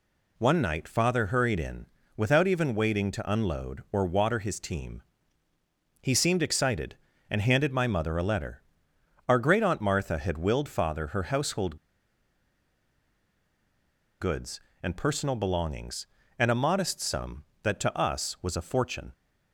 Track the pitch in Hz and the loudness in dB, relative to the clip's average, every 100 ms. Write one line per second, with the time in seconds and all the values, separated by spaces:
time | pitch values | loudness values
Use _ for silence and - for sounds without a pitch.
0 | _ _ _ _ 147 180 98 78 - - | _ _ _ _ 2 4 2 -2 -2 0
1 | 117 120 98 123 120 98 67 60 57 _ | 2 2 0 2 2 0 -4 -8 -16 _
2 | _ - 104 147 185 175 156 107 110 104 | _ -4 4 4 4 2 0 2 2 2
3 | 98 92 - 107 104 69 65 67 - 101 | 0 -2 -2 0 0 -2 -6 -10 -4 0
4 | 92 92 110 117 101 - - 85 62 58 | 2 2 2 0 -4 -8 -6 -8 -8 -14
5 | - _ _ _ _ _ _ _ _ _ | -18 _ _ _ _ _ _ _ _ _
6 | - 123 170 180 156 - 135 95 65 - | 0 2 2 2 0 2 0 0 -6 -12
7 | _ _ _ 104 107 131 147 127 123 92 | _ _ _ 0 4 4 4 2 2 0
8 | 78 82 92 101 69 - _ _ _ _ | 0 0 0 -2 -4 -12 _ _ _ _
9 | _ _ - 123 123 202 208 160 104 98 | _ _ 2 2 4 4 2 2 2 2
10 | - 80 92 78 90 127 143 - 82 78 | 2 -2 -2 0 2 2 0 -2 -2 -2
11 | 76 101 90 139 147 - 92 73 _ _ | -4 -4 -2 -2 -2 -4 -4 -6 _ _
12 | _ _ _ _ _ _ _ _ _ _ | _ _ _ _ _ _ _ _ _ _
13 | _ _ _ _ _ _ _ _ _ _ | _ _ _ _ _ _ _ _ _ _
14 | _ _ 92 73 62 - _ _ 92 90 | _ _ -2 -2 -4 -14 _ _ -6 -2
15 | 143 151 143 120 101 87 82 64 58 - | -2 -2 -4 -2 0 0 -2 -6 -10 -12
16 | - _ _ - 120 120 143 196 175 - | -14 _ _ -2 2 2 2 0 -2 -4
17 | - 67 62 64 - _ 107 101 120 - | -4 -4 -6 -12 -18 _ -4 0 -2 0
18 | 135 67 - - 92 87 - 127 123 - | -2 -2 -6 -6 -4 -4 -2 -2 0 -6
19 | - - _ _ _ | -12 -18 _ _ _